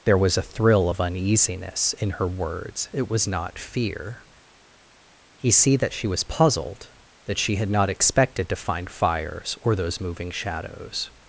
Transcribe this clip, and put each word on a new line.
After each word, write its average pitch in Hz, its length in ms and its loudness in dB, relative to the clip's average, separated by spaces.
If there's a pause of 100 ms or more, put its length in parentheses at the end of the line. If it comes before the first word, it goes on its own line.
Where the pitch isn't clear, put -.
There 101 120 6
was 92 200 4
a 92 40 0
thrill 107 480 4
of 87 120 -2
uneasiness 92 1000 0
in 101 120 0
her 92 160 -2
words. 90 680 -6
It 127 160 -4
was 110 180 0
not 90 300 -4
fear. 117 680 -6 (1120)
He 123 160 0
see 135 240 6
that 123 180 0
she - 140 -4
was 90 160 -2
puzzled, - 640 0 (380)
that 101 120 -2
she - 180 -2
had 95 140 -2
not 101 200 2
expected - 600 2
to 90 60 0
find 90 340 -4
fires 80 720 -2
or 113 140 2
those 87 240 -2
moving 87 320 -6
shadows. - 800 -8 (160)